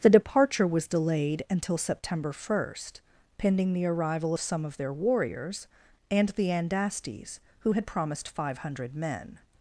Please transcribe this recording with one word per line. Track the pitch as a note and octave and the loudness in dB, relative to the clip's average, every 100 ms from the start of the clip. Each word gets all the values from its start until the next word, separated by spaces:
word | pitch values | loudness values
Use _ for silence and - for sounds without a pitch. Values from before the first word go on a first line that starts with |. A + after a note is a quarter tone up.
The | A3 | 8
departure | G#3 - C4+ C#4 - | 6 6 4 4 4
was | F#3 E3 - | 2 2 0
delayed | E3+ D#3+ D#3+ D3 D#3 - | 0 2 2 0 -2 -2
until | F3+ - E3+ | -2 0 -2
September | - - - E3 D3+ | -2 -4 -4 -4 -4
first, | C#3 - G#3 A#2+ - - - _ _ _ - | -6 -2 0 0 -8 -14 -16 _ _ _ 0
pending | G3+ F#3+ F#3 | 2 4 2
the | F3+ | 2
arrival | F3 E3+ D#3+ D#3+ D#3+ | 2 2 0 0 0
of | D#3+ | -2
some | - E3 | -2 -4
of | D3+ - | -4 -4
their | C3+ | -6
warriors | C#3 G3+ B3 B2+ A#2 D3+ G3+ - _ - _ _ | 0 2 2 0 -4 -8 -10 -14 _ -20 _ _
and | G3+ G3+ | 2 2
the | G#3 F#3 | 2 0
Andastes, | F3 E3+ F#3+ G3+ - - G#2 - - _ _ | 2 0 0 -2 -4 -10 -10 -14 -18 _ _
who | A3 | 0
had | G#3+ G#3+ | 0 0
promised | F#3 D#3 D3 - | -4 -2 -4 -8
five | - D3 C3 | -6 -4 -4
hundred | D#3+ C3+ B2 | -8 -6 -8
men. | D3 D#3+ G#2+ - - _ _ | -6 -4 -6 -10 -18 _ _